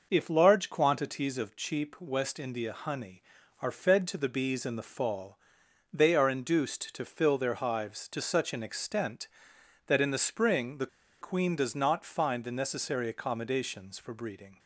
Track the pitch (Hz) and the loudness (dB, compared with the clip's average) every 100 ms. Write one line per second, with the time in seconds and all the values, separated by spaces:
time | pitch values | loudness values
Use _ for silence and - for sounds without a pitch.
0 | _ 175 - 160 180 208 - - 143 139 | _ 0 4 8 8 8 2 2 2 2
1 | 139 - 139 127 107 - - 151 147 - | -4 -2 -4 -2 -6 -8 -6 -4 -6 -10
2 | 170 135 135 - 131 120 113 104 156 139 | -4 -2 -2 -6 -8 -4 -6 -6 -6 -6
3 | 101 92 _ - _ _ 127 - - 196 | -8 -16 _ -20 _ _ -6 0 4 4
4 | 180 170 135 131 131 131 131 113 - - | 4 -2 -2 0 -2 -2 -4 -6 -8 -4
5 | 123 98 98 - _ _ _ _ _ 143 | -2 -2 -8 -16 _ _ _ _ _ 4
6 | 156 170 135 131 127 165 127 - - - | 4 6 4 2 0 2 2 -6 -12 -10
7 | 123 - 160 135 127 113 123 113 104 - | -10 2 2 4 0 0 -2 -2 -4 -10
8 | - 151 - 170 - 123 110 - - 208 | -8 -8 0 0 0 -6 -8 -8 -4 -2
9 | 139 120 - _ - - - _ - 139 | -4 -6 -18 _ -20 -20 -20 _ 0 2
10 | 139 135 - - 226 160 120 143 135 _ | 2 0 -4 0 2 2 -2 -6 -8 _
11 | _ _ - 185 180 160 127 143 139 170 | _ _ -4 0 0 0 -2 2 2 0
12 | - - 151 123 120 123 135 139 - 135 | -2 -2 0 0 -4 -4 -4 -4 -4 -2
13 | 117 - 135 117 117 131 123 - 95 - | -2 -4 -4 -4 -2 -2 -2 -10 -14 -14
14 | - 117 117 95 98 98 | -14 -10 -10 -10 -18 -20